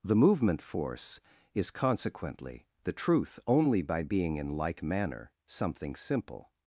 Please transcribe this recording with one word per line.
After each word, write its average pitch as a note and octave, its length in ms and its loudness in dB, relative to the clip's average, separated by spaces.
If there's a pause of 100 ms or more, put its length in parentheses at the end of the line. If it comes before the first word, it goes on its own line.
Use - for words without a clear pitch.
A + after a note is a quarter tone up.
The G2 120 2
movement A#2+ 480 6
force - 560 -6 (340)
is G2 180 -2
consequently E2+ 920 -4 (200)
the F2 80 -2
truth - 520 0
only C3 360 4
by E2 200 -2
being E2 360 0
in C#2+ 120 -4
like D#2 320 -4
manner D2+ 520 -4 (120)
something D#2 480 -6
simple. - 580 -6 (160)